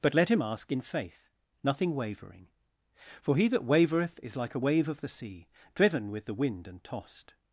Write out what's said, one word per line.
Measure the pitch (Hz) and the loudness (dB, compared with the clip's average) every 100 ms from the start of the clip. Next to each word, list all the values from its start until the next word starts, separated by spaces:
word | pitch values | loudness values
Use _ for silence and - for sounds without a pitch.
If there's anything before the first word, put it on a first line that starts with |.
But | 147 | 4
let | 151 175 | 2 4
him | 226 | 2
ask | 110 113 - | 2 -4 -4
in | 131 | -6
faith, | - 160 90 - _ _ _ _ | -4 -6 -6 -14 _ _ _ _
nothing | 139 139 180 | -2 0 -2
wavering. | 139 110 101 98 92 90 _ _ _ _ _ - - | -2 -4 -8 -12 -20 -20 _ _ _ _ _ -20 -6
For | - | 0
he | 139 226 | 4 4
that | 240 | 2
wavereth | 120 151 165 165 170 - | 4 4 6 2 -2 -6
is | - | -10
like | 131 120 | -6 -4
a | 131 | 0
wave | 135 156 156 | 2 2 2
of | 151 | -4
the | 135 | -8
sea, | - 110 92 - _ - | -10 -12 -14 -20 _ -16
driven | - 202 156 104 | 2 2 2 -4
with | 104 | -6
the | 110 | -6
wind | 104 139 92 87 | -2 -2 -2 -12
and | 92 | -16
tossed. | - 113 - - - _ _ | -10 -10 -10 -20 -20 _ _